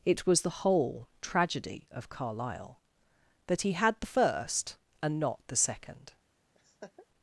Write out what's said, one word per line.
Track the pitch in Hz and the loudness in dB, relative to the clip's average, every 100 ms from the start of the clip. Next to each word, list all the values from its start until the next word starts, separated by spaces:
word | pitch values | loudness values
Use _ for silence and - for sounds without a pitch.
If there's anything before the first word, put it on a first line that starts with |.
It | - 175 | 2 2
was | - 175 | 4 4
the | 175 - | 2 0
whole | 196 185 127 - - _ | 4 4 2 -4 -14 _
tragedy | - 180 175 139 - - _ | -2 0 0 -2 -6 -12 _
of | - - | -12 -12
Carlyle | - 123 107 123 92 101 - _ _ _ _ _ _ | -8 -6 -4 -6 -6 -12 -18 _ _ _ _ _ _
that | - 180 | -2 0
he | 202 | 0
had | 175 220 220 | 2 2 2
the | |
first | - 262 196 76 - - - - _ _ | -2 4 4 2 -4 -4 -6 -14 _ _
and | 151 151 | -2 0
not | 147 - - | -2 -4 -4
the | 135 | 0
second. | - - - - 131 _ _ _ _ _ _ _ 196 - - _ | 0 -2 -12 -18 -20 _ _ _ _ _ _ _ -18 -18 -20 _